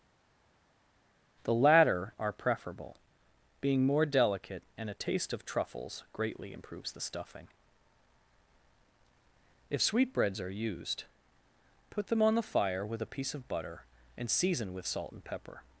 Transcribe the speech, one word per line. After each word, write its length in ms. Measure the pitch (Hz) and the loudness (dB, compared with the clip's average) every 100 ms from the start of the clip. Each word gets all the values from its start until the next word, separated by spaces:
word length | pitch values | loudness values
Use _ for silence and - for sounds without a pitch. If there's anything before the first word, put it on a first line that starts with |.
| _ _ _ _ _ _ _ _ _ _ _ _ _ _ | _ _ _ _ _ _ _ _ _ _ _ _ _ _
The 80 | - | -2
latter 580 | 117 139 160 147 90 98 - | 4 8 8 8 4 -4 -4
are 140 | 107 | -4
preferable, 640 | - 123 113 - 92 - - _ _ _ _ _ _ | 0 0 0 -4 -10 -12 -14 _ _ _ _ _ _
being 260 | 139 135 131 | 2 4 4
more 180 | 143 | 4
delicate 600 | 156 139 117 98 - 90 _ - | 4 4 4 2 -6 -10 _ -8
and 140 | 110 | -8
a 40 | |
taste 380 | 101 - 175 - | -4 -2 -2 -2
of 120 | 110 | -6
truffles 580 | - 117 - - 64 - - | -2 -2 -2 -6 -10 -10 -12
greatly 400 | - 110 - 101 | -6 -4 -4 -10
improves 420 | - - 85 - | -10 -12 -10 -10
the 80 | - | -8
stuffing. 480 | - 87 87 76 85 _ _ _ _ _ _ _ _ _ _ _ _ _ _ _ _ _ _ _ _ _ _ | -8 -8 -10 -14 -18 _ _ _ _ _ _ _ _ _ _ _ _ _ _ _ _ _ _ _ _ _ _
If 120 | 135 | -2
sweetbreads 580 | - 226 262 - 104 98 | 2 2 2 2 2 0
are 100 | 92 | -6
used, 540 | 98 113 85 - - - _ _ _ _ _ _ _ _ | -2 -2 -4 -6 -8 -10 _ _ _ _ _ _ _ _
put 180 | - 202 | -8 -2
them 140 | 226 | 4
on 120 | 220 | 4
the 80 | 226 | 4
fire 420 | - 120 101 92 | 2 2 2 0
with 180 | 104 113 | -4 -4
a 100 | 113 | -4
piece 220 | - 135 | -4 -6
of 140 | 143 - | -6 -6
butter 360 | 85 85 82 - - - - | -6 -6 -12 -18 -20 -20 -8
and 140 | 120 | -2
season 420 | - 185 143 98 | 2 2 0 -2
with 140 | 90 - | -4 -4
salt 260 | 95 85 | -4 -6
and 100 | - | -10
pepper. 400 | - 92 - - - _ | -8 -8 -8 -16 -18 _